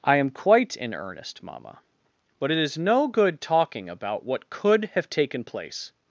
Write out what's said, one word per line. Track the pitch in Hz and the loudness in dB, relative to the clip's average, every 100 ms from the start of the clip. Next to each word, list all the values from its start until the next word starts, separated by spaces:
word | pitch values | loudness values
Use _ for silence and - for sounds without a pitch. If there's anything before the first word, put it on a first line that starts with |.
"I | - 143 | 4 4
am | 139 | 2
quite | 131 190 226 247 | -2 4 6 4
in | - 120 | -6 -8
earnest, | 87 95 90 - - | -8 -10 -12 -14 -14
mamma. | - 58 55 - _ _ _ _ _ _ | -16 -14 -18 -20 _ _ _ _ _ _
But | 139 | -2
it | 160 | 0
is | 151 156 | 0 -2
no | 180 247 285 | 2 2 2
good | 226 196 156 | 2 2 0
talking | - 160 - 117 90 | 0 2 2 -4 -10
about | 87 104 104 | -8 -6 -6
what | 117 127 _ | -4 -6 _
could | - 202 214 214 | -2 2 2 0
have | - - | -4 -2
taken | - 143 127 | -2 -2 -2
place." | 117 104 78 - - _ _ | -8 -10 -10 -12 -14 _ _